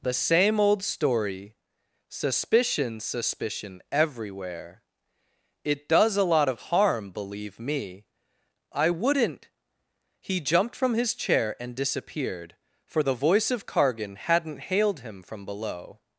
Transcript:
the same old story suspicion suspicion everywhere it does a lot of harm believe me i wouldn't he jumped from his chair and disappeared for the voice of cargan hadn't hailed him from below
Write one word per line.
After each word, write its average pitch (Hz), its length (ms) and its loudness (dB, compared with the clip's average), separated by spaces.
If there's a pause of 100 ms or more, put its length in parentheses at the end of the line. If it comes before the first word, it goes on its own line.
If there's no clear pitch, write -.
the 127 100 -2
same 196 460 4
old 208 240 4
story 104 720 0 (540)
suspicion 135 920 0
suspicion 104 800 -6 (100)
everywhere 98 920 -4 (800)
it 147 240 -2
does 196 300 4
a 202 60 2
lot 160 260 4
of 120 100 -4
harm 139 520 0
believe 101 480 -6
me 113 460 -6 (680)
i 151 180 0
wouldn't 196 640 0 (680)
he 185 200 -4
jumped 175 360 0
from 254 180 0
his 233 200 0
chair 120 460 0
and 123 160 -8
disappeared 117 800 -6 (300)
for 151 180 0
the 135 100 2
voice 165 380 2
of 226 140 -4
cargan 113 500 0
hadn't 160 440 0
hailed 190 420 0
him 104 200 -12
from 101 240 -10
below 101 540 -6 (180)